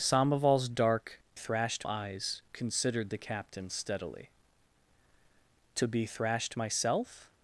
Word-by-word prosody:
Samoval's 135 0 +5
dark, 115 -2 +1
thrashed 115 +1 -2
eyes 100 -2 -3
considered 115 -1 0
the 110 - -4
captain 100 -3 -8
steadily. - - -5 1.5
"To 125 - +3
be 115 0 0
thrashed 115 +3 -1
myself?" 120 - 0
115 Hz, 95 wpm, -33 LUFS, 110-125 Hz, 1.5 s, Samoval's